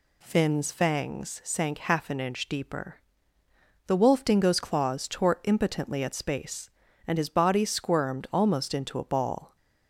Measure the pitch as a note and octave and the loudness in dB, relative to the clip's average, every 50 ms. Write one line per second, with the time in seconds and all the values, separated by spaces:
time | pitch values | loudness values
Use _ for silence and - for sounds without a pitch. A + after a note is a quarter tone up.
0 | _ _ _ _ - - - E3+ D#3+ D3+ D3+ D3 D3 - - - F3 E3 D3+ C#3+ | _ _ _ _ -20 0 2 2 4 4 2 0 -2 -4 -2 0 0 0 2 -2
1 | C3 - - C#3 C#3+ - - - - - - - E3 D3 D3 - - - E3+ D#3 | -4 -6 -8 -12 -12 -12 -14 -12 -8 -6 -4 -2 -2 -4 -4 -6 0 0 0 0
2 | - - D3 C3+ C3 B2+ B2 - - _ D3+ C#3 C3+ _ C#3+ D3 - C#3 - _ | 0 -6 -6 -6 -4 -6 -6 -8 -8 _ -6 -8 -6 _ -10 -10 -10 -12 -16 _
3 | _ _ _ _ _ _ _ _ _ _ _ _ _ _ _ _ _ - F#3+ F3+ | _ _ _ _ _ _ _ _ _ _ _ _ _ _ _ _ _ -2 2 6
4 | G#3+ B3+ C#4 C4 - - G#3+ G3+ F#3+ F3+ F3 - - - - D3+ C#3 C3 C3 C#3+ | 6 6 6 4 4 2 4 6 6 4 2 2 -2 -2 0 0 0 0 -2 -4
5 | - - - - F#3+ F3+ E3+ - - G#3 G#3+ G#3 G#3+ F#3+ - - - - C#3+ C#3 | -8 -10 -4 0 2 2 2 2 0 0 2 2 0 -2 -2 -6 -6 -4 -4 -4
6 | C3+ B2+ - - - - C#3+ B2+ - - - - - _ _ _ _ _ _ _ | -4 -4 -6 -6 -4 -4 -4 -4 -6 -10 -12 -12 -14 _ _ _ _ _ _ _
7 | _ - E3 D#3+ D3+ D3+ _ F3 E3+ F3+ F#3+ G#3 G#3+ G#3 - - - - F3 D#3 | _ -2 -2 -2 -2 0 _ 4 4 4 4 2 0 0 -2 -6 0 2 2 2
8 | C#3 C3 C3 C3+ - - - E3+ G#3 A3 F3 C3+ - - - C#3 C3+ - - C3 | 2 0 -4 -6 -8 -2 0 2 4 4 2 0 -2 -4 -4 -4 -4 -4 -6 -6
9 | - _ C#3 C3+ B2+ A#2+ - - - - _ _ _ _ _ _ _ | -4 _ 0 0 0 0 -4 -6 -10 -18 _ _ _ _ _ _ _